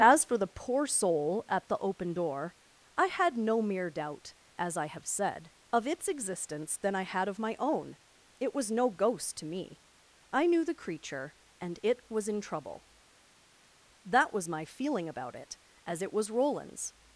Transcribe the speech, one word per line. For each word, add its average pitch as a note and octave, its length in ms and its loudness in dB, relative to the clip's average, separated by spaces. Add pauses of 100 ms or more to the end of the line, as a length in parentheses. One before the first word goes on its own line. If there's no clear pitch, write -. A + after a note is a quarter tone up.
As C4+ 220 10
for B3 100 0
the G3 120 2
poor C4+ 400 -2
soul E3+ 600 2
at E3+ 220 -2
the G#3 80 0
open F#3 380 -2
door, D#3+ 420 -2 (420)
I F4 100 4
had F4 280 2
no A3 260 2
mere F#3 280 0
doubt, D3+ 440 -8 (240)
as F3 200 -2
I D3+ 100 -2
have - 180 -12
said, E3 460 -2 (220)
of A#3 120 2
its D#4 220 -2
existence F#3 720 -6
than G3 180 -2
I F#3+ 60 0
had F#3+ 260 -2
of G3 100 -6
my A3 220 -4
own. F#3+ 380 -2 (420)
It B3 160 -2
was A3+ 160 0
no A#3+ 200 4
ghost F#3+ 460 0
to - 80 -10
me. E3+ 360 -8 (500)
I C#4+ 160 2
knew E4+ 160 6
the D#4+ 180 -4
creature, D3+ 540 -8 (240)
and F3 240 -8
it A#3+ 160 2 (100)
was G#3+ 200 -2
in G#3 100 -2
trouble. - 460 -8 (1200)
That A#3+ 280 4
was F#3 140 -2
my D#3+ 160 -4
feeling A3 460 -4
about B2+ 260 -8
it, C3 220 -14 (280)
as E3+ 160 -4
it F#3+ 120 -4
was G#3+ 180 0
Roland's. A#3 640 -2 (220)